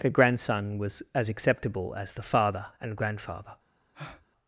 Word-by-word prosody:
The - - +3
grandson 115 -7 +3
was 100 -1 -2
as 120 -5 +1
acceptable 105 -4 +1
as 100 -3 -7
the 120 - -10
father 100 -1 +1
and 110 -4 -8
grandfather. 105 0 -5
105 Hz, 135 wpm, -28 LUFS, 100-120 Hz, -, The